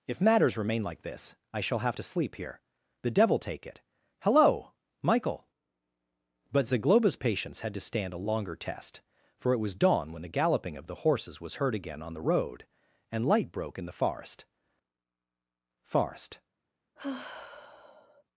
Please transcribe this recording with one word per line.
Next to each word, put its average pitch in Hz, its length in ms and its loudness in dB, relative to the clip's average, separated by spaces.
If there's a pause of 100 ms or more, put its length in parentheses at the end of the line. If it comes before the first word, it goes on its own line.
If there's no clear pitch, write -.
"If 120 120 -6
matters 190 380 4
remain 113 240 0
like 92 220 -6
this, - 320 -8 (180)
I 107 80 -2
shall 117 180 -2
have 120 160 0
to 101 100 -6
sleep - 320 -2
here. 71 240 -10 (420)
The 120 80 0
devil 185 260 4
take - 300 -6
it! - 140 -14 (400)
Hello! 202 500 4 (320)
Michael!" 160 460 0 (1040)
But 131 140 2
Zagloba's 151 500 4
patience 92 420 -2
had 104 160 -6
to 98 60 -4
stand 95 320 -4
a 90 120 -6
longer 107 300 -2
test, - 460 -10 (360)
for 127 160 2
it 120 60 2
was 104 160 -2
dawn 95 380 2
when 82 100 -8
the 87 60 -10
galloping 120 500 0
of 73 80 -12
the 85 160 -10
horses 120 400 0
was 82 140 -8
heard 131 180 0
again 80 300 -6
on 82 100 -8
the 80 80 -8
road 101 480 -2 (460)
and 113 120 -2
light 165 280 2
broke 80 260 -6
in 90 60 -6
the 87 80 -8
forest - 520 -4 (1400)
forest. - 600 -2 (2000)